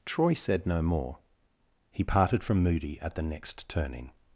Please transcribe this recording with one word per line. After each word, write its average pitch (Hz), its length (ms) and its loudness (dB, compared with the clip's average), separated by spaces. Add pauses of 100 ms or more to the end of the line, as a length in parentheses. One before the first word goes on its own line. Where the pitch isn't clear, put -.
Troy 165 280 2
said 95 320 0
no 85 160 2
more: 80 380 0 (720)
he - 120 -2
parted 98 400 4
from 98 200 2
Moody 80 380 0
at 78 120 -8
the - 80 -4
next - 480 -8
turning. 64 420 -4 (240)